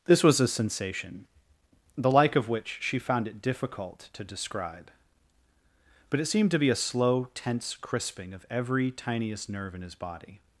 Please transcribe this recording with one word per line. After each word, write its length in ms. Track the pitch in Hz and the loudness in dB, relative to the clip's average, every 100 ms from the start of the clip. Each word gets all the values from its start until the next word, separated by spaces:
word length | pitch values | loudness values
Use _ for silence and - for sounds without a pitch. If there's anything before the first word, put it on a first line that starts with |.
This 180 | - 175 | 6 8
was 160 | 165 135 | 8 6
a 80 | 123 | 2
sensation, 760 | - 107 - 95 - 92 90 - _ _ _ _ _ _ - | 2 -2 -2 -6 -6 -10 -16 -18 _ _ _ _ _ _ 0
the 140 | 131 | 6
like 240 | 139 151 | 6 6
of 140 | 147 113 | 4 2
which 280 | 113 - - | -4 -4 -8
she 180 | - 131 | -4 -4
found 280 | - 123 110 | 0 0 -2
it 140 | 104 | -4
difficult 680 | 131 127 131 - 92 - - | -4 -2 -6 -6 -10 -12 -20
to 100 | - | -16
describe. 680 | 98 98 - 104 85 82 - _ _ _ _ _ _ _ _ _ _ _ _ | -14 -10 -8 -6 -6 -10 -20 _ _ _ _ _ _ _ _ _ _ _ _
But 100 | 139 | -2
it 60 | |
seemed 260 | 160 214 208 | 0 2 4
to 80 | 160 | 4
be 100 | 139 | 4
a 60 | |
slow, 540 | 117 - 123 123 127 127 | 2 0 2 2 2 -2
tense 440 | - 123 120 - - | -6 -4 -4 -6 -12
crisping 540 | - 123 - - 92 | -6 -4 -4 -10 -14
of 120 | 95 - | -14 -6
every 420 | 120 123 131 131 | -6 -2 0 -2
tiniest 580 | 127 - 117 113 104 - | -4 -4 -2 -2 -6 -8
nerve 240 | 101 98 | -6 -8
in 80 | 90 | -10
his 140 | 90 | -12
body. 460 | - 90 85 - 98 _ _ | -10 -10 -10 -16 -20 _ _